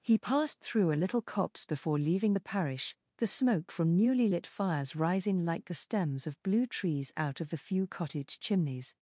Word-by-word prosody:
He 225 -2 +5
passed 285 +7 0
through 190 -9 +2
a - - +1
little 190 +10 +1
copse 200 -3 -1
before 150 0 -1
leaving 190 +8 +2
the 200 - +3
parish, 160 -9 -2 0.2
the 230 - 0
smoke 215 - +2
from 165 -1 +2
newly 240 +2 +5
lit 175 -4 0
fires 155 -8 -2
rising 180 +2 +1
like 165 0 -2
the 175 - -5
stems 150 - -1
of 145 -2 -7
blue 215 +6 +2
trees 150 - -2
out 145 -3 -2
of 165 -3 -6
the 165 - -3
few 190 +5 -2
cottage 145 -5 -6
chimneys. 145 - -1
175 Hz, 190 wpm, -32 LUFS, 150-205 Hz, 0.2 s, He